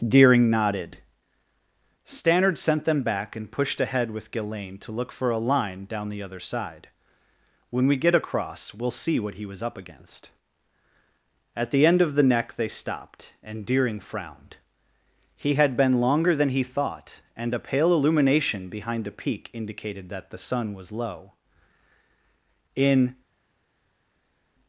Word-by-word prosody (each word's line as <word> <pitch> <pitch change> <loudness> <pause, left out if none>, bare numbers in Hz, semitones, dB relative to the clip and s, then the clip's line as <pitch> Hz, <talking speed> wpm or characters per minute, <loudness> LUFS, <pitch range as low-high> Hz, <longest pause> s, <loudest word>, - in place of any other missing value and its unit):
Deering 125 -1 +8
nodded. 105 -3 0 1.1
"Stannard 180 +2 +3
sent 155 -1 0
them 155 -4 +2
back 105 -2 -3
and 110 -1 -9
pushed 140 -1 -1
ahead 125 -3 0
with 110 0 -9
Gillane 105 -4 -6
to 110 - -12
look 120 +3 -5
for 125 - -2
a 115 - 0
line 110 -6 -1
down 105 0 -6
the 105 -1 -7
other 95 -1 -11
side. - - -6 0.8
When 125 +1 +1
we 140 +1 +5
get 170 +6 +4
across 170 - -2
we'll 120 +4 -3
see 160 +7 -1
what 105 -3 -6
he 105 +2 -8
was 100 -2 -11
up 120 -1 -5
against." 90 -4 -14 1.2
At 120 0 -2
the 140 +4 +5
end 175 +2 +6
of 155 -5 +2
the 145 - +5
neck 125 -3 +2
they 115 - -1
stopped - - -8
and 110 -1 -10
Deering 125 -3 +1
frowned. 95 - -11 0.8
He 145 - 0
had 140 -3 +3
been 130 -2 +4
longer 155 +7 +3
than 145 -1 +2
he 130 0 +1
thought 130 +3 -5 0.2
and 120 +1 -4
a 120 - -1
pale 155 +9 +2
illumination 145 - +3
behind 110 +2 -5
a 105 - -6
peak - - -6
indicated 105 -4 -8
that - - -10
the - - -11
sun 120 -5 -2
was 95 -1 -13
low. 110 -7 -7 1.4
In 135 -2 +4
120 Hz, 155 wpm, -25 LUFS, 105-140 Hz, 1.4 s, Deering